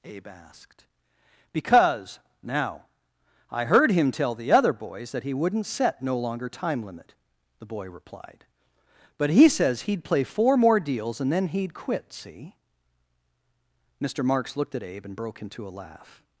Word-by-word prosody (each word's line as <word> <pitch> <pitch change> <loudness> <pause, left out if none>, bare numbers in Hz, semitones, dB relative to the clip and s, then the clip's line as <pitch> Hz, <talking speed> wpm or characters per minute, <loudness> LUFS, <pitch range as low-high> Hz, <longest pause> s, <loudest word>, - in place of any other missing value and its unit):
Abe 100 -2 -16
asked. 85 -5 -22 0.7
"Because, - - +3 0.2
now, - - -4 0.7
I 120 0 -3
heard 120 - +6
him 160 -8 +3
tell 120 - -2
the 115 0 -7
other - - +6
boys 120 0 -12
that - - -6
he 140 0 -5
wouldn't 180 +10 -2
set 250 - -1
no 130 -1 -2
longer 120 +1 -5
time 150 -4 -5
limit," 95 -5 -17 0.5
the - - -17
boy 105 -4 -9
replied; 90 -1 -18 0.7
"but 145 0 +1
he 260 - +10
says 125 - 0
he'd 200 -5 -4
play 140 - +1
four 240 - +2
more 230 -2 +6
deals 120 - -5
and 135 0 0
then 185 +2 0
he'd 190 -1 -5
quit. - - -6
See?" - - -15 1.4
Mister - - -4
Marks 130 0 -1
looked 145 -1 -4
at 130 - -6
Abe 100 +3 -12
and 100 -1 -12
broke 115 0 -10
into 105 +1 -12
a 95 - -14
laugh. 95 -1 -18
130 Hz, 165 wpm, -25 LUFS, 110-170 Hz, 1.4 s, he